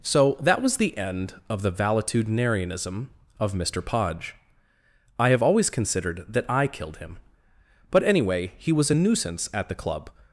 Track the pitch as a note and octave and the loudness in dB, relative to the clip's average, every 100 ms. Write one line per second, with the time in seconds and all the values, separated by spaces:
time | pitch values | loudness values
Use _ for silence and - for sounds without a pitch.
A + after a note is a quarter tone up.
0 | - D3 C#3 - D3+ G3 B3+ - - G#2+ | 2 4 4 4 2 2 2 2 0 0
1 | F#2+ F#2 F#2 - _ G#2 G2 F2+ G#2 A2 | -4 -4 -6 -8 _ -2 -2 0 2 2
2 | - A#2 A2 A2 B2 G#2+ F2+ F2 F#2 F#2+ | 2 0 0 0 0 0 -2 -6 -6 -8
3 | C3 - _ - G#2 F#2+ E2 F#2 - A#2 | -10 -16 _ -4 -2 -2 -2 -4 -2 -2
4 | F#2+ E2 - - _ _ _ _ _ _ | -2 -4 -12 -16 _ _ _ _ _ _
5 | _ - B2 B2+ A#2+ G#3+ - - G#2 F#2+ | _ 0 2 4 4 4 2 -2 -2 -2
6 | F2+ E2+ - A#2 A#2+ B2+ C#3+ - D#2+ D#3+ | -2 -6 -4 -4 0 0 0 -4 -12 -12
7 | E2 E2+ _ _ _ _ _ _ _ F#3 | -14 -16 _ _ _ _ _ _ _ 2
8 | G3 G3 G2+ F2+ F2+ - - D#3 C#3+ D3+ | 4 4 2 0 -4 -6 0 2 2 2
9 | G3 A3+ - F2 - G#2+ F#2 F#2+ E2+ D#2 | 4 2 -2 -8 -6 -6 -4 -4 -4 -6
10 | - - - | -10 -20 -20